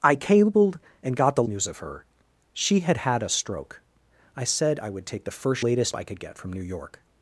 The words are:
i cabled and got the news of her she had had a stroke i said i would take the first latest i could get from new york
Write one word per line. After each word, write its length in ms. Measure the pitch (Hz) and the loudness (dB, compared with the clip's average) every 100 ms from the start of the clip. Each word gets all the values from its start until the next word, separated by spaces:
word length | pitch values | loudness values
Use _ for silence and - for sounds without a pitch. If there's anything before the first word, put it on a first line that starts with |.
i 120 | 147 | 4
cabled 640 | 143 - 208 208 208 202 175 _ _ | 4 4 6 6 6 4 2 _ _
and 120 | 131 | -4
got 200 | 127 139 | 2 4
the 80 | 135 117 | 4 0
news 200 | 101 - | -2 -6
of 120 | 76 | -8
her 260 | 78 69 _ _ _ _ _ | -12 -12 _ _ _ _ _
she 280 | - - 202 | -6 2 2
had 180 | 170 131 | 2 0
had 240 | 131 120 | 0 -2
a 60 | 107 | -2
stroke 540 | - - 90 67 - _ _ _ _ _ | -4 -4 -8 -10 -18 _ _ _ _ _
i 100 | - | -8
said 340 | 123 - 156 151 | -4 0 0 0
i 100 | 107 | -6
would 160 | 95 92 | -10 -10
take 180 | 104 | -10
the 60 | - | -10
first 300 | - 135 131 | -6 -4 0
latest 360 | 120 120 113 | 0 0 0
i 80 | 107 | -4
could 160 | 92 98 | -10 -12
get 180 | 82 - | -12 -12
from 160 | 92 | -10
new 80 | 92 | -10
york 400 | 90 90 73 - _ _ | -8 -10 -12 -20 _ _